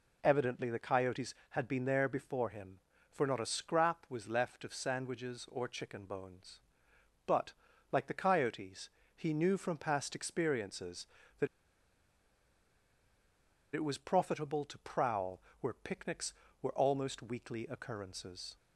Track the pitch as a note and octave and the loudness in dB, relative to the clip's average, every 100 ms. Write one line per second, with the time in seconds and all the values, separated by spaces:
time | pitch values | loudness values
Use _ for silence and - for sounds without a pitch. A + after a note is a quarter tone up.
0 | _ _ D#3 C#3+ B2+ B2+ B2 A#2 - B2+ | _ _ 6 6 4 0 -2 -2 2 4
1 | B2+ A#2 B2 - - D3+ B2 C3 B2+ C3+ | 4 -2 -6 -10 -6 -4 -2 0 2 2
2 | C3+ C3 - C3 A2+ A2 F#2+ F#2+ _ _ | 2 -2 -4 -2 -2 -4 -14 -18 _ _
3 | _ - C#3 B2 A2+ - - E3 E3 E3 | _ -2 0 0 -2 -4 0 4 4 0
4 | - B2 G#2 A#2 B2 - A2+ - C#3 C3 | -8 -10 0 0 0 -2 -10 -4 -2 -2
5 | B2+ A#2 B2 B2 - - B2 - B2+ G#2+ | -2 -6 -8 -10 -8 -4 -4 -4 -8 -10
6 | G2 G2 F#2+ F#2 - - _ _ _ - | -8 -8 -10 -16 -20 -20 _ _ _ -20
7 | _ _ - D3+ - - - - _ C#3 | _ _ 2 2 2 -12 -20 -20 _ 2
8 | - - F#3+ F#3 A#2+ - F#2+ F#2+ - _ | 2 2 6 6 4 0 -12 -12 -16 _
9 | _ - E3 D3+ F3 G3 - D#3+ - C#3+ | _ -4 0 2 4 2 0 -4 0 0
10 | - - - - D#3+ B2+ G2 - F2+ F2 | 0 -6 -4 0 2 2 -2 -6 -8 -10
11 | - - - _ C#3+ _ _ _ _ _ | -14 -20 -20 _ -2 _ _ _ _ _
12 | _ _ _ _ _ _ _ _ _ _ | _ _ _ _ _ _ _ _ _ _
13 | _ _ _ _ _ _ _ D#3 D#3 C3+ | _ _ _ _ _ _ _ -2 0 -2
14 | - F#3+ - D3 D3+ D3 C#3 - - - | 4 4 4 -2 0 -2 -4 -12 -4 2
15 | C3 G#2 F#2 F#2 - - B2+ - - F#3 | 2 2 -2 -6 -16 -6 -4 -4 -8 -6
16 | - D#3+ - - - _ C3+ - C3+ C#3 | -6 -6 -6 -8 -20 _ -4 4 4 4
17 | C3+ - A#2 B2 - A#2 A#2 B2+ - G#2+ | -2 -6 -8 -8 -6 -8 -6 -8 -6 -6
18 | F#2+ F#2+ F#2+ F2+ - - _ | -6 -10 -10 -10 -12 -14 _